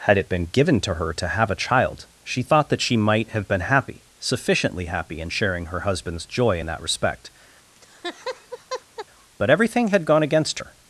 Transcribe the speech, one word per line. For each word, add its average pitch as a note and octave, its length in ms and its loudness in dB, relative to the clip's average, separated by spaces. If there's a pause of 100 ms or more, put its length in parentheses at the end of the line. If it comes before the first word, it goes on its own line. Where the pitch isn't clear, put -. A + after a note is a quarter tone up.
Had G2+ 120 6
it F#2 120 0
been F2 180 0
given C3 340 4
to F#2 140 -2
her D#2+ 180 -4
to F2 140 -4
have G2+ 240 0
a F#2 40 0
child, - 520 0 (160)
she - 180 -4
thought D3+ 280 2
that B2 120 0
she B2 160 0
might G#2+ 320 2
have G#2 180 -4
been F#2+ 140 0
happy, B2+ 420 0 (160)
sufficiently - 640 -2
happy E2 360 -6
in E2 80 -8
sharing F2 380 -2
her E2+ 140 -6
husband's F2 440 -4
joy A2+ 340 0
in D#2+ 100 -6
that D#2+ 140 -8
respect. - 520 -4 (2000)
But G2+ 120 0
everything A3+ 380 2
had F#3 180 2
gone D#3 160 4
against C3+ 380 0
her. - 180 -12 (160)